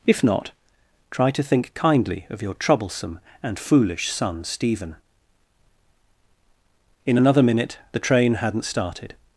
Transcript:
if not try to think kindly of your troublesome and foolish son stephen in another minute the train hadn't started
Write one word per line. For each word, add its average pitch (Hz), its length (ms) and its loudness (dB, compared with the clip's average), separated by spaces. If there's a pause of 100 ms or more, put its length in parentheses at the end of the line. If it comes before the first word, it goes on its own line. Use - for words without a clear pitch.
if - 180 4
not 104 280 0 (580)
try 131 220 0
to 139 120 -4
think 127 300 0
kindly 107 560 0
of 104 120 -10
your 98 120 -6
troublesome 98 680 -2 (220)
and 110 160 -6
foolish 107 540 2
son 85 320 -6
stephen 95 540 -6 (2000)
in 123 120 2
another 135 260 6
minute 117 360 2 (140)
the 117 80 -4
train 123 360 2
hadn't 107 300 -4
started - 500 -8 (220)